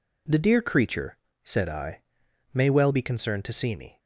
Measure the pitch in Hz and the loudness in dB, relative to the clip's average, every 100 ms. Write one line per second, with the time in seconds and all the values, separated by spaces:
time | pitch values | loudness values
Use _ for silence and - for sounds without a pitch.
0 | _ _ - 156 196 240 233 151 107 - | _ _ 0 2 4 2 2 2 2 -2
1 | 67 - _ _ - 113 85 76 73 - | -8 -12 _ _ -4 -2 -2 -4 -8 -10
2 | _ _ _ _ _ 127 139 143 143 139 | _ _ _ _ _ 0 2 4 4 0
3 | - 120 - 104 98 110 123 87 65 _ | -2 -4 -2 -4 -4 -4 -4 -6 -12 _